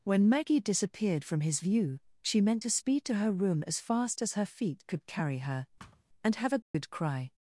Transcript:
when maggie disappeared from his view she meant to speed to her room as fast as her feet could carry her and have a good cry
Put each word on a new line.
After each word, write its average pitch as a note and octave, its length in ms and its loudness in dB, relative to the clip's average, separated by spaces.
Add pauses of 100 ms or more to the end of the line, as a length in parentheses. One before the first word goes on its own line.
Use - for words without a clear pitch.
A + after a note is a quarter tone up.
when G3 240 6
maggie D4 320 4
disappeared G3 640 0
from D#3 180 -2
his D3+ 180 0
view E3+ 420 0 (240)
she - 180 2
meant A3 220 2
to A#3 80 -4
speed - 360 0
to A#3+ 80 -2
her G#3 180 0
room F3+ 340 0
as - 140 -4
fast A#3 400 -2
as A#3 140 -4
her G#3 100 0
feet - 420 -6
could - 200 -6
carry C#3+ 320 -4
her C3+ 280 -6 (560)
and A3 120 2
have B3+ 180 -2
a C#4 60 0
good - 320 -6
cry C3 400 -4 (220)